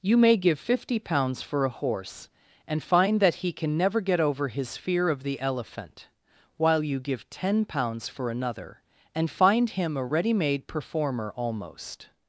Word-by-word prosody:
You 215 +5 +4
may 230 -1 +8
give 180 -6 +3
fifty 245 - -1
pounds 140 - -1
for 145 -2 -1
a 130 -3 -1
horse, - - -5 0.4
and 155 0 -3
find 190 +6 +4
that 185 -3 +3
he 180 - 0
can 155 -2 -3
never 195 +7 +2
get 190 -3 +1
over 145 -3 +1
his 130 0 -5
fear 180 -1 0
of 140 -3 -2
the 140 -1 -3
elephant, 130 -4 -6 0.5
while 160 -1 +3
you 140 -3 -3
give 130 -2 -5
ten 210 +3 0
pounds 120 - -3
for 125 -3 -5
another, 120 -1 -6 0.3
and 160 0 0
find 215 +8 +4
him 165 -6 -2
a 130 - -2
ready 165 - +1
made 145 -10 0
performer 140 -8 -4
almost." 115 -4 -7
155 Hz, 175 wpm, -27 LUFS, 135-185 Hz, 0.5 s, may